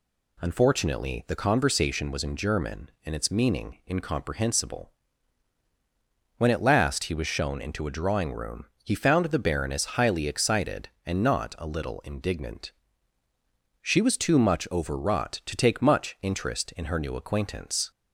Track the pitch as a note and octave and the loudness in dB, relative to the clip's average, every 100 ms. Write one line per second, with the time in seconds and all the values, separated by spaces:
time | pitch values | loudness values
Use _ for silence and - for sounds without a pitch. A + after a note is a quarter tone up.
0 | _ _ _ _ F2 - B2+ - E2+ A#1+ | _ _ _ _ -6 2 2 4 0 -2
1 | C2+ A#1+ - E2 G2+ A#2 C3+ - D2 - | -4 -6 -6 -2 2 2 2 2 0 0
2 | D2 C#2 D2 C#2+ G2+ G#2+ B1 - - _ | -4 -4 -6 -4 0 0 -2 -8 -16 _
3 | - D#2 - G2 B2+ D2 G#1+ - - F2+ | -8 -4 -2 2 2 0 -6 -16 -6 -6
4 | - D2+ C#2+ C#2+ A2+ - - - - _ | -4 -6 -6 -2 0 0 -4 -12 -14 _
5 | _ _ _ _ _ _ _ _ _ _ | _ _ _ _ _ _ _ _ _ _
6 | _ _ _ _ A#2+ G2+ A2+ D3 D2 - | _ _ _ _ 2 4 4 6 4 0
7 | - D#2+ D#2+ - D2 C#2 D2 D2+ D2+ D2 | -4 -2 -2 -2 -2 -2 -6 -6 -6 -2
8 | F2+ G#2 D#2 A#1 A1+ A#1+ - _ - G#2 | 0 0 -2 -4 -8 -10 -14 _ -4 2
9 | C3+ D#3+ E3+ D3+ F2 C#2+ C2+ C#2 - - | 4 4 2 0 2 0 0 -4 -4 2
10 | A#2+ E2+ D2 - - G#2+ E2 G1+ - _ | 2 2 -2 -2 0 0 0 -8 -12 _
11 | - F2+ B2 F#2+ A1+ - D#2+ D#2 C2 G1+ | -2 2 2 2 -2 -8 -6 -4 -4 -8
12 | - C#2 F2+ E2+ B1+ A1+ - _ _ _ | -10 -4 -2 -2 -4 -10 -16 _ _ _
13 | _ _ _ _ _ _ _ _ - - | _ _ _ _ _ _ _ _ 2 4
14 | A#3+ - - D#3 A2 E2+ - F2 D#2+ C#2 | 4 0 4 6 6 4 0 -4 -2 -2
15 | E2 E2+ - - - - A#2+ - C3 C#3+ | 0 -2 -2 -10 -10 2 2 4 4 4
16 | - - G2 F#2+ B1+ A1 - - D2 E2+ | 0 -6 -4 -2 -4 -6 -8 -8 -4 -2
17 | C#2+ B1 - G#2 G2+ - G1+ - - _ | -2 -6 -2 -2 -2 -8 -6 -4 -4 _
18 | _ | _